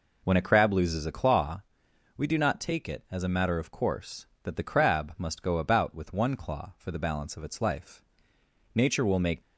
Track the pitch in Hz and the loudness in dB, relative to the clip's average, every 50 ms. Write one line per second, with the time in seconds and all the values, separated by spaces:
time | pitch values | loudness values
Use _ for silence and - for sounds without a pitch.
0 | _ _ _ _ _ 95 95 90 90 - 110 107 107 107 98 95 90 85 82 80 | _ _ _ _ _ 2 2 2 4 6 6 6 6 6 4 2 2 2 0 -2
1 | 73 80 - - - 131 123 92 71 76 80 95 - _ _ _ _ _ _ _ | -4 -4 -6 0 2 4 4 4 2 0 -6 -10 -14 _ _ _ _ _ _ _
2 | _ _ _ - 143 147 160 156 151 143 - - - - 165 165 _ - 73 - | _ _ _ -6 -4 -2 0 0 0 0 -2 -2 -4 -6 -6 -4 _ -8 -10 -10
3 | _ _ 95 90 90 92 90 90 92 87 87 82 80 - - - 123 101 67 - | _ _ -6 -4 -2 0 0 2 2 2 0 -2 -4 -8 -6 -2 -2 -2 -2 -4
4 | - - - - - _ _ _ _ 98 80 - - - - 143 156 127 85 78 | -8 -14 -16 -16 -18 _ _ _ _ -6 -6 -6 -8 0 2 2 4 4 2 0
5 | 76 78 82 - 92 - - - - 92 87 82 78 - 113 110 85 - - 82 | -2 -6 -8 -6 -6 -6 -6 -4 -2 -2 0 0 2 2 2 2 2 -2 -6 -12
6 | 78 - - 95 113 135 135 - - - 76 73 - - - _ _ 95 82 78 | -12 -6 -2 -2 -2 -2 -2 -6 -6 -8 -8 -8 -10 -14 -16 _ _ -8 -6 -4
7 | 78 80 78 76 73 76 - 82 78 76 - - 113 104 - - - - - - | -4 -2 -2 -4 -6 -8 -10 -10 -10 -12 -6 -2 -2 -2 -2 -4 -8 -16 -20 -20
8 | _ _ _ _ _ _ _ _ _ _ _ _ _ _ _ 110 123 139 - - | _ _ _ _ _ _ _ _ _ _ _ _ _ _ _ 0 0 2 2 0
9 | 127 101 92 92 90 87 85 - _ _ _ | 2 2 2 4 2 2 0 -2 _ _ _